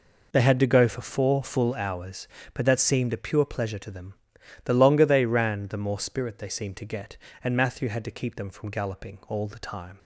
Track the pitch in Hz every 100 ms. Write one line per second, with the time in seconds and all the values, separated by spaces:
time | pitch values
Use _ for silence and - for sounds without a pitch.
0 | _ _ _ 135 123 127 131 127 120 -
1 | - - 131 139 - 135 120 127 98 90
2 | 92 95 - - - - 127 127 - 131
3 | 123 113 - 151 139 - 113 104 - 92
4 | 92 - _ _ - - - 123 135 147
5 | 147 139 120 117 113 104 98 104 104 101
6 | - - 123 107 101 - 101 95 107 104
7 | - - - - 127 123 131 - 127 113
8 | 110 - 123 - 101 - 104 101 101 92
9 | 101 95 - 107 107 - - 101 87 101